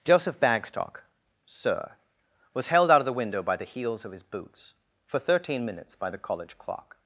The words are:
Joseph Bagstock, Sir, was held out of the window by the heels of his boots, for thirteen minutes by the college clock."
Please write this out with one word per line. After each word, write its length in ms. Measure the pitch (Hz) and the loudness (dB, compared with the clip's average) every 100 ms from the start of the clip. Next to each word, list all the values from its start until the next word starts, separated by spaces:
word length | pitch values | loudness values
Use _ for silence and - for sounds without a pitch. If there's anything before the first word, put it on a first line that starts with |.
Joseph 360 | - 170 185 - | 6 4 4 0
Bagstock, 640 | 131 113 90 - - - _ _ _ _ | 2 2 -2 -6 -6 -8 _ _ _ _
Sir, 460 | - - 120 87 - - _ _ _ _ _ | -18 -4 -2 -2 -6 -16 _ _ _ _ _
was 120 | 127 - | -10 2
held 220 | 170 175 | 4 8
out 120 | 147 | 6
of 40 | |
the 80 | 131 | 6
window 300 | 123 110 98 | -4 -4 -4
by 120 | 92 | -2
the 140 | 92 92 | -4 -4
heels 340 | 131 120 110 | -6 -6 -6
of 80 | 104 | -10
his 120 | 95 | -16
boots, 500 | _ 101 - - - _ _ _ | _ -12 -12 -20 -20 _ _ _
for 140 | _ 139 | _ -4
thirteen 440 | - 175 175 135 | 0 0 0 -6
minutes 300 | 117 87 - | -6 -10 -16
by 160 | - 95 | -8 -8
the 80 | 92 | -8
college 400 | - 87 85 - | -8 -8 -8 -14
clock." 400 | - 95 _ - | -12 -12 _ -20